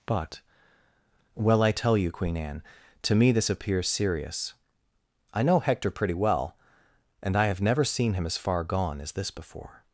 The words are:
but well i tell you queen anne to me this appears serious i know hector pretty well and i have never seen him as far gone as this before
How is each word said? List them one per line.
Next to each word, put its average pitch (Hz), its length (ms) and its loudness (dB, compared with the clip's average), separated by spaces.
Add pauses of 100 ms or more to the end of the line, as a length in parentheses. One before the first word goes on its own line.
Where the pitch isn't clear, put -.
but 90 360 -4 (920)
well 110 280 4
i 110 80 4
tell 113 260 2
you 90 140 0
queen 85 280 -4
anne 76 260 -8 (400)
to 107 120 2
me 120 160 6
this 110 180 2
appears 95 380 -2
serious 80 680 -4 (800)
i 113 100 0
know 170 160 4
hector 117 320 0
pretty 92 220 -2
well 87 420 0 (680)
and 95 140 -2
i 107 100 4
have 95 160 -2
never 123 220 2
seen 117 300 0
him 90 120 -2
as 82 120 -4
far 87 260 -2
gone 82 360 -2
as 71 120 -10
this 95 200 -6
before - 520 -16 (100)